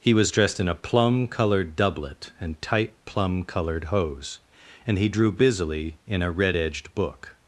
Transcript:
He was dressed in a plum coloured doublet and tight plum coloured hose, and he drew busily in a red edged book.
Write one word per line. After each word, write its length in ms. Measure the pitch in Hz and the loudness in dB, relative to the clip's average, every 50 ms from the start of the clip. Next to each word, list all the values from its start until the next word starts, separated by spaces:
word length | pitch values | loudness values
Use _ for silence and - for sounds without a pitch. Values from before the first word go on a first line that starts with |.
| - | 4
He 120 | 123 113 | 6 6
was 160 | 110 104 - | 6 4 4
dressed 280 | - 110 104 98 - - | 4 4 4 4 2 -2
in 80 | 98 | -2
a 60 | 87 85 | -2 -2
plum 540 | - - - - 120 117 120 123 127 123 | -4 -4 2 4 4 4 4 2 0 -2
coloured 480 | 113 - - 113 104 101 95 90 80 78 | -4 -2 0 0 2 2 0 0 -2 0
doublet 560 | 104 101 98 82 78 73 69 71 _ - - - - | 0 0 0 0 -4 -10 -10 -12 _ -18 -20 -14 -10
and 180 | 92 82 80 - | -8 -8 -8 -8
tight 460 | - - 117 107 110 - _ _ _ | -4 -2 0 0 0 -2 _ _ _
plum 380 | - - 107 98 92 92 92 87 | -6 -2 -2 0 0 0 -2 -4
coloured 500 | - - 95 82 82 82 82 80 80 101 | -4 -4 -4 -4 -2 -4 -4 -4 -2 0
hose, 460 | 101 87 78 69 69 69 - - - _ _ _ _ - - - - - | 0 0 -2 -4 -10 -12 -14 -14 -16 _ _ _ _ -20 -20 -20 -10 -4
and 100 | - 104 | -2 0
he 120 | 92 104 107 | 2 2 0
drew 220 | 95 107 110 107 | 2 2 2 2
busily 680 | 92 - 131 131 113 92 87 76 78 78 78 82 80 - _ | 4 4 2 2 4 0 -4 -4 -4 -6 -6 -8 -10 -12 _
in 160 | - 107 90 87 | -6 -2 -2 -2
a 80 | 87 | -2
red 260 | 82 87 98 95 90 | 0 2 2 2 2
edged 400 | 85 80 80 76 - - - _ | 0 -2 -2 -4 -8 -14 -8 _
book. 400 | 107 92 71 - _ - - - _ _ | -4 -4 -4 -6 _ -20 -20 -20 _ _